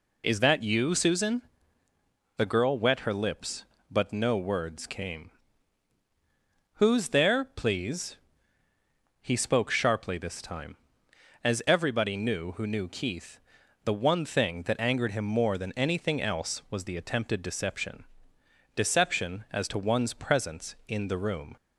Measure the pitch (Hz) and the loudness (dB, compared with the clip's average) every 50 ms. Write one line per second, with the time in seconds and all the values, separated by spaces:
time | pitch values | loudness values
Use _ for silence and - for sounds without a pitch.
0 | _ _ _ _ - - 113 101 123 139 156 - 113 104 107 113 123 151 180 - | _ _ _ _ 0 0 2 6 6 6 6 4 2 2 2 2 2 2 0 2
1 | - 170 175 180 214 214 233 240 - - _ _ _ _ _ _ _ _ _ _ | 2 2 2 2 0 0 0 -2 -4 -10 _ _ _ _ _ _ _ _ _ _
2 | _ _ _ _ _ _ _ - 110 95 - 113 120 131 143 117 101 123 135 - | _ _ _ _ _ _ _ -2 -2 2 4 4 4 4 2 4 4 2 2 2
3 | - 117 104 98 107 101 78 - - - - - - _ _ _ _ _ 101 107 | 0 -2 -2 0 0 -2 -2 -4 -10 -10 -10 -12 -14 _ _ _ _ _ 0 0
4 | 98 - - 104 113 120 120 101 90 95 101 90 82 80 78 78 - - - - | 0 2 -2 0 0 2 2 0 0 0 -2 -2 -2 -6 -8 -12 -14 -12 -8 -8
5 | 98 92 82 80 76 - _ _ _ _ _ _ _ _ _ _ _ _ _ _ | -6 -8 -8 -10 -12 -18 _ _ _ _ _ _ _ _ _ _ _ _ _ _
6 | _ _ _ _ _ _ _ _ _ _ _ _ _ _ _ - 208 220 240 247 | _ _ _ _ _ _ _ _ _ _ _ _ _ _ _ 4 4 4 4 2
7 | 180 - - 143 156 185 233 269 269 - _ - - 117 101 90 87 104 151 175 | 0 2 2 4 4 4 4 2 -2 -4 _ -2 0 0 2 2 -2 -4 -6 -6
8 | - - - _ _ _ _ _ _ _ _ _ _ _ _ _ _ _ _ _ | -8 -10 -12 _ _ _ _ _ _ _ _ _ _ _ _ _ _ _ _ _
9 | _ _ _ _ _ - 127 120 - - 139 123 107 - - - - 123 113 104 | _ _ _ _ _ -2 -2 -2 2 2 2 2 2 2 -2 2 2 2 2 2
10 | - - 92 82 85 85 - - - - - - - 80 - _ _ _ _ _ | -2 -6 -6 -4 -6 -8 -10 -10 -10 -10 -10 -10 -10 -12 -16 _ _ _ _ _
11 | _ _ _ _ - - - _ - 120 117 113 - - 165 175 165 147 113 113 | _ _ _ _ -20 -20 -20 _ 0 0 0 2 4 4 4 6 4 0 2 2
12 | 107 101 98 98 107 120 110 82 82 87 85 - 110 104 107 107 95 87 - - | 0 0 0 -2 0 0 -2 -2 -4 -6 -6 -6 -4 -2 -2 -4 -4 -6 -6 -6
13 | - 120 92 82 - - - - _ _ - _ _ _ _ _ _ 113 104 104 | -4 -4 -4 -6 -12 -16 -20 -20 _ _ -20 _ _ _ _ _ _ -2 -2 2
14 | 117 147 170 180 156 - - 139 117 90 85 87 90 - 110 - 113 120 127 127 | 2 2 2 2 -2 0 2 2 2 2 0 -4 -2 -2 -2 0 2 0 2 2
15 | 120 110 95 110 104 104 107 117 117 110 98 90 95 95 - 127 131 156 170 170 | 0 -2 -2 -2 -2 0 2 2 2 2 2 0 -4 -6 -2 -2 0 0 0 0
16 | - 170 151 127 - 107 92 80 82 - - - - - 107 98 90 - 90 85 | -2 -2 -2 0 -2 -2 -2 -2 -4 -6 -8 -8 -8 -8 -8 -6 -6 -4 -6 -6
17 | - - - 120 107 - 113 95 90 90 - - - 98 - - - - - - | -4 -2 -2 -2 0 -2 -4 -4 -4 -8 -6 -4 -4 -4 -4 -6 -8 -8 -10 -14
18 | - - - - - - _ _ _ _ _ _ _ _ _ - 107 - - 170 | -20 -20 -20 -20 -20 -20 _ _ _ _ _ _ _ _ _ -2 0 2 4 2
19 | 180 - - - 101 87 90 101 107 _ - 104 98 - - 104 95 107 117 123 | 2 2 0 -4 -4 -4 -6 -10 -12 _ -4 -4 -4 -2 -4 -2 0 2 2 2
20 | 123 113 - - - - 151 131 - - 78 80 - - - - - - 110 104 | 0 -2 -4 -10 0 0 2 2 2 -4 -10 -10 -12 -14 -16 -16 -8 -6 -4 -4
21 | 101 92 95 90 98 107 98 80 73 78 78 - _ _ _ | -2 -2 -4 -2 -2 -4 -4 -4 -8 -12 -16 -20 _ _ _